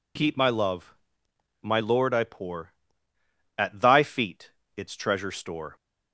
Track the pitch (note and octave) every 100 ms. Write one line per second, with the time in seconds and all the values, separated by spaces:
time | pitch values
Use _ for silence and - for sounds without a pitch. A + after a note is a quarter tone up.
0 | _ - D3+ C#3+ C3 A2 G2 F2+ - _
1 | _ _ _ _ _ _ G#2+ A2 G#2+ A#2+
2 | C3 A#2+ A2+ - F#2 F2 D#2+ _ _ _
3 | _ _ _ _ _ - G2 G2+ B2 C#3
4 | D3 - G#2 - - _ _ - G2 -
5 | A2 G2 F#2+ - - E2 D2+ - _ _
6 | _